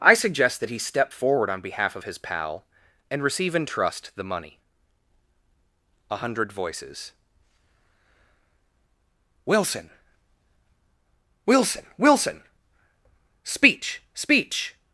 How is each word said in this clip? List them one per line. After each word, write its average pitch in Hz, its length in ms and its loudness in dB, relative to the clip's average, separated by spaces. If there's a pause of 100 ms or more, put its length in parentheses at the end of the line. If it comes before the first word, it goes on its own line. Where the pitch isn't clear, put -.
I 196 140 8
suggest 139 440 0
that 113 120 -4
he 117 80 -6
step - 340 -2
forward 127 400 0
on 92 100 -6
behalf 98 360 -4
of 92 80 -12
his 95 160 -12
pal, 80 480 -8 (440)
and 143 120 -4
receive 160 320 -2
in 165 100 0
trust - 500 -4
the 98 80 -8
money." 87 380 -8 (1500)
A 104 60 -2
Hundred 110 360 -4
Voices. 82 640 -10 (2250)
"Wilson! 143 460 0 (1500)
Wilson! 254 420 4 (100)
Wilson! 254 460 4 (1000)
Speech! - 600 2 (100)
Speech!" - 640 -2 (180)